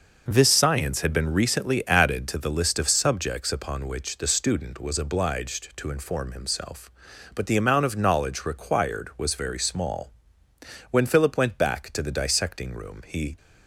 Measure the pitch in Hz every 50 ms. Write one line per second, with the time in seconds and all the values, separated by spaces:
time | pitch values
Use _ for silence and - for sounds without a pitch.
0 | _ _ _ _ _ 120 101 127 135 - - - 139 156 165 - 76 69 67 -
1 | - 82 78 78 78 80 80 95 117 - - - - 127 131 120 - - 87 87
2 | 82 73 67 65 65 - - 80 - 76 76 82 85 - - - 80 - - -
3 | - 147 127 90 - 64 62 67 - - - 71 - - 71 67 67 65 64 67
4 | 69 - - - - 71 - - - 135 - - - 62 64 - - 71 64 64
5 | 76 73 87 92 92 82 69 64 64 65 - - - - - - - 76 71 69
6 | - - 87 76 67 64 62 64 - - - - - - - - - - _ _
7 | - - - - - - - - 104 - 110 104 107 123 135 143 143 127 107 107
8 | 104 98 85 76 71 67 - - - 80 73 - - - 151 123 87 65 55 53
9 | 62 - - - 76 71 - - 69 64 64 62 - - - 90 87 67 50 50
10 | - - - _ _ _ _ _ _ _ _ _ - - - - - - - 127
11 | 127 123 - 160 156 147 - - 131 120 - - 82 71 60 - - - - -
12 | 76 73 69 73 69 69 - - 98 87 - - 64 64 60 58 52 50 52 52
13 | - - - 82 78 73 76 _ _ _ - _ _